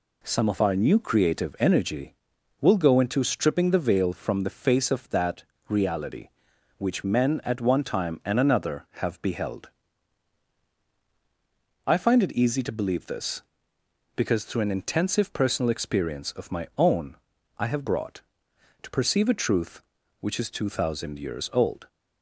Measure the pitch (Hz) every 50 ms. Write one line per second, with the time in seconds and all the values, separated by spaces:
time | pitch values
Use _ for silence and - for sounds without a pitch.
0 | _ _ _ _ _ - - - 113 107 98 - 113 101 95 95 104 139 196 226
1 | - - - 107 92 85 80 - 87 76 - - 117 170 190 131 92 - 78 71
2 | 67 - _ _ _ _ _ _ _ _ _ _ 131 160 220 190 156 143 127 127
3 | 127 123 - 139 123 - - - - 151 151 180 180 180 175 180 147 120 101 95
4 | 92 90 90 - - - 101 98 95 98 - - - 135 127 131 131 - 139 123
5 | - _ - 95 90 87 85 - _ _ _ _ _ - 107 104 98 90 82 80
6 | 73 69 64 57 53 - _ _ _ _ _ _ _ _ _ _ 98 95 - -
7 | - 98 101 123 127 139 156 147 - - 123 117 117 120 131 139 143 - - 95
8 | 90 85 82 - _ 98 107 120 135 143 131 104 80 80 73 71 - _ _ -
9 | - 87 85 _ - 98 85 - 82 64 60 - - - _ _ _ _ _ _
10 | _ _ _ _ _ _ _ _ _ _ _ _ _ _ _ _ _ _ _ _
11 | _ _ _ _ _ _ _ _ _ _ _ _ _ _ _ _ _ 127 156 180
12 | - 233 247 254 202 143 - 120 123 120 117 131 123 127 117 110 104 95 90 82
13 | - - - - - - - - _ _ _ _ _ _ _ _ _ _ _ _
14 | _ _ _ - 117 - 120 107 - - - 117 107 104 98 95 - - - 160
15 | 180 185 - - 196 - _ - 135 127 - - 127 120 113 - - - - 101
16 | 87 82 76 71 73 - - - - - 92 85 85 - _ - 160 180 123 85
17 | 76 67 69 _ _ _ _ _ _ _ _ - 107 113 143 147 139 123 92 69
18 | - - _ - _ _ _ _ _ _ _ _ _ _ _ _ - - - 135
19 | 120 - - 101 107 113 123 - - - 104 87 85 - - - _ _ _ _
20 | _ _ _ _ - 104 - - 113 - - - 107 101 - - 87 80 80 78
21 | - 76 76 71 71 65 58 65 - - - 127 117 82 - - - _ _ _
22 | _ _ _ _